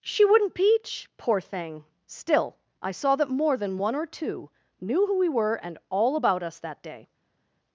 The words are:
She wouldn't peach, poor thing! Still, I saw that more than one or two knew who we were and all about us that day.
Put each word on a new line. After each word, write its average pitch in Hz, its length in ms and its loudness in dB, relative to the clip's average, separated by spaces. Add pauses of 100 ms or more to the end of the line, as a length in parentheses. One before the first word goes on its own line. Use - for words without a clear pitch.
She - 240 4
wouldn't 415 300 4
peach, 427 600 0
poor 214 220 0
thing! 165 460 -10 (220)
Still, 196 500 0 (240)
I 190 100 -4
saw 269 240 0
that 269 140 0
more 277 260 0
than 196 240 -4
one 214 180 -2
or 320 100 -4
two 156 440 -8 (300)
knew 302 280 0
who 381 120 -2
we 370 100 2
were 226 280 0
and 165 220 -12 (120)
all 226 260 2
about 202 300 0
us 165 160 -10
that 160 220 -12
day. 131 260 -16 (680)